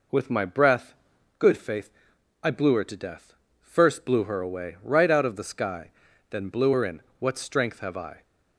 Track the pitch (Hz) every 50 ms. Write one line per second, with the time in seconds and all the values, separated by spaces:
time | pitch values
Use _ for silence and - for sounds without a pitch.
0 | _ _ - 139 123 - 123 107 98 92 _ 135 143 139 127 120 - - _ _
1 | _ _ _ _ _ _ _ _ - 208 156 - - - 110 107 98 - _ _
2 | _ _ _ _ _ _ _ _ - 160 120 101 143 147 127 110 95 - 107 95
3 | - 92 85 - _ _ _ _ _ _ _ _ _ - - - 170 156 - -
4 | _ 123 127 117 98 101 104 95 92 92 90 90 90 87 85 92 104 113 135 156
5 | 175 165 156 147 139 123 104 101 107 - - - 123 98 90 85 80 - _ _
6 | _ _ _ _ _ _ - 104 98 95 90 117 131 135 135 131 117 92 82 78
7 | _ _ _ _ 120 131 127 - - - - 143 123 113 - - 107 95 87 92
8 | 85 76 - - _ _ _ _ _ _ _